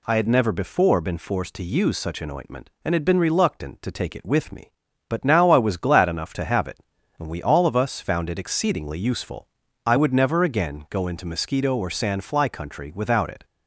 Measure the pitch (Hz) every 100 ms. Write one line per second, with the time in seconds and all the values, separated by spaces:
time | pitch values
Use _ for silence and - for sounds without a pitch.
0 | - 113 110 123 117 90 90 - 190 98
1 | 85 85 - 95 90 - 87 131 196 95
2 | 90 - 76 69 - 67 - _ 147 170
3 | 151 180 165 165 170 _ - - - -
4 | 87 - 87 151 - - - _ _ _
5 | _ 113 135 160 175 151 110 87 131 143
6 | 90 82 80 - 82 120 69 - _ _
7 | _ _ 78 85 104 156 175 120 135 -
8 | - 87 85 87 - - - - 76 78
9 | 110 120 - - - _ _ _ - 120
10 | 147 131 131 165 175 110 82 73 76 98
11 | 90 87 85 82 - 135 135 127 90 -
12 | 107 98 - 147 143 - 73 - 71 90
13 | 107 117 85 - - _